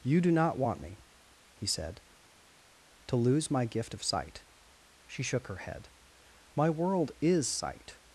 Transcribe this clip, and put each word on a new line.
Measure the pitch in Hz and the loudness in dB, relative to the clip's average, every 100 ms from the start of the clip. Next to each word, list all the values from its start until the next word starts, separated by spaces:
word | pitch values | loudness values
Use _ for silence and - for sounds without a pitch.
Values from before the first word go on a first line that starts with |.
"You | 127 165 | 2 4
do | 175 | 4
not | 165 160 - | 4 2 2
want | 120 - | -2 -2
me," | 90 95 - - - - - | -10 -16 -20 -20 -20 -20 -20
he | - 101 | -8 -4
said, | - 80 - - - - - - - - - - - - | -4 -6 -10 -20 -20 -20 -20 -20 -20 -20 -20 -20 -20 -2
"to | 127 | 2
lose | 120 143 151 | 4 2 2
my | 135 120 | 0 0
gift | 110 117 | -4 -6
of | 101 | -6
sight?" | - 82 76 - - - - - - - - | -4 -4 -6 -14 -20 -20 -20 -20 -20 -20 -14
She | - | -8
shook | 131 127 - | -2 -4 -4
her | 92 | -10
head. | - - - - - - - - - | -10 -12 -14 -20 -20 -20 -20 -20 -6
"My | - 156 | 2 2
world | 156 175 190 143 - | 2 0 2 0 2
is | 156 180 127 | 2 4 2
sight." | - 71 - - - - | -4 -6 -8 -18 -20 -20